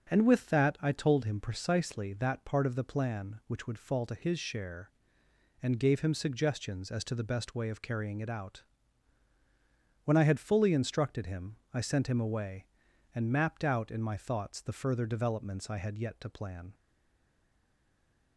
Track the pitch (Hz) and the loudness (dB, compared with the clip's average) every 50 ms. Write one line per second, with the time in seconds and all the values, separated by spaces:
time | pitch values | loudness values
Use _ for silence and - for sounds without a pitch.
0 | _ - 170 202 220 240 247 233 - - - 147 139 147 - - - 143 139 - | _ 4 4 6 8 8 6 6 4 2 4 4 4 4 2 0 -2 -2 -2 4
1 | - 156 147 139 113 107 104 101 - - 101 - - - 175 180 165 - - 113 | 4 4 4 6 4 0 -4 -2 -4 -4 -6 -4 0 2 2 2 2 -2 -6 -6
2 | 101 98 98 101 127 127 131 - _ - - 139 139 135 123 131 123 - - 143 | -6 -6 -4 -2 -2 -2 -2 -4 _ 0 2 2 2 2 0 -2 -4 -2 -2 0
3 | 135 123 110 101 98 98 107 107 _ - 120 - - - 113 - - - 139 127 | 0 0 -2 -4 -6 -8 -10 -12 _ -8 -8 -6 -4 -8 -8 -8 -4 -2 -2 -2
4 | 120 - 113 - - 170 175 156 - - - 110 95 90 85 87 90 _ _ _ | -2 -4 -6 -4 -2 -4 -2 -2 -4 -6 -6 -6 -6 -6 -8 -12 -14 _ _ _
5 | _ _ _ _ _ _ _ _ _ _ _ _ - 127 123 110 131 135 143 - | _ _ _ _ _ _ _ _ _ _ _ _ -2 -2 0 2 4 4 4 4
6 | - 156 151 - - - 127 117 151 151 139 - - - 98 92 95 - 120 110 | 2 0 0 0 -2 -4 -2 0 0 0 0 -2 -8 -8 -8 -8 -8 -6 -6 -6
7 | - - 131 117 117 104 123 120 - - - 120 113 110 110 - - - 120 110 | -4 -4 -4 -4 -2 -2 -2 -4 -4 -4 -6 -4 -4 -4 -4 -6 -6 -4 -4 -2
8 | 107 104 101 104 110 113 117 107 95 95 - - _ _ _ _ _ _ _ _ | -2 -4 -4 -4 -4 -6 -6 -8 -8 -12 -14 -18 _ _ _ _ _ _ _ _
9 | _ _ _ _ _ _ _ _ _ _ _ _ _ _ _ _ _ _ _ _ | _ _ _ _ _ _ _ _ _ _ _ _ _ _ _ _ _ _ _ _
10 | _ - 151 160 156 151 151 120 - - 208 220 214 202 165 139 123 - - 165 | _ 6 6 8 8 6 4 2 2 2 4 6 6 6 4 4 2 2 2 0
11 | 143 - - 123 101 90 98 90 90 98 110 _ _ _ - 127 117 - - 143 | 0 0 -2 -6 -6 -4 -6 -8 -8 -10 -12 _ _ _ -6 -4 -2 0 0 0
12 | 127 - 127 120 113 110 110 110 104 98 95 95 - _ _ _ _ _ _ _ | 2 2 0 0 0 0 -2 -2 -4 -6 -8 -12 -16 _ _ _ _ _ _ _
13 | _ _ _ 143 117 113 123 143 160 156 _ - - 147 131 117 110 - 113 113 | _ _ _ -2 0 0 2 2 0 0 _ -2 0 0 0 0 -2 -4 -4 -4
14 | 113 110 107 95 - - 123 107 101 - - - - - 113 - - 135 127 117 | -4 -4 -4 -6 -4 -4 -2 -2 -2 -6 -10 -10 -8 -8 -8 -2 -2 0 0 0
15 | 120 110 117 107 120 120 113 107 - 101 98 95 - - 107 98 87 107 104 107 | 0 -2 0 0 0 -2 -2 -2 -4 -6 -6 -6 -6 -6 -6 -4 -4 -6 -4 -4
16 | 117 110 98 _ - 120 _ - 107 95 90 85 87 95 104 _ _ _ _ _ | -6 -6 -8 _ -14 -14 _ -8 -10 -8 -8 -10 -12 -14 -18 _ _ _ _ _
17 | _ _ _ _ _ _ _ _ _ _ _ _ _ _ _ _ _ _ _ _ | _ _ _ _ _ _ _ _ _ _ _ _ _ _ _ _ _ _ _ _
18 | _ _ _ _ _ _ _ | _ _ _ _ _ _ _